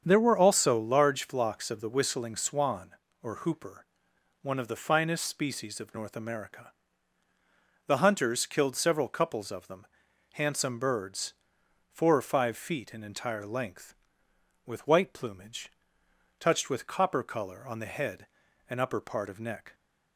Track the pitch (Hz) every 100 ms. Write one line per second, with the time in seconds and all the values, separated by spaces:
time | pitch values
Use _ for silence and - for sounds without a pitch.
0 | 165 208 233 190 185 - 147 113 110 135
1 | 147 135 - 131 113 104 - 104 107 127
2 | 131 131 117 110 - 143 143 98 90 -
3 | _ _ 117 101 170 160 98 - _ _
4 | _ _ _ _ 139 135 110 113 - 160
5 | 160 165 - - 147 - 107 - 107 113
6 | 107 117 113 113 98 - - _ _ _
7 | _ _ _ _ _ _ _ _ - 135
8 | 190 202 123 120 - - 139 123 170 156
9 | 123 - 165 113 101 95 - 92 - _
10 | _ _ _ - 147 139 135 117 131 120
11 | 95 - - _ _ _ _ _ _ -
12 | 160 143 - 143 120 110 - 156 104 113
13 | 104 95 123 110 104 120 110 90 - _
14 | _ _ _ _ _ _ - 113 - 165
15 | 196 - 117 95 104 - - _ _ _
16 | _ _ _ _ 170 160 - 131 - -
17 | 190 139 - 117 95 95 131 113 107 -
18 | 131 92 - _ _ _ _ 123 131 110
19 | - 117 101 98 113 104 - _ _ _
20 | _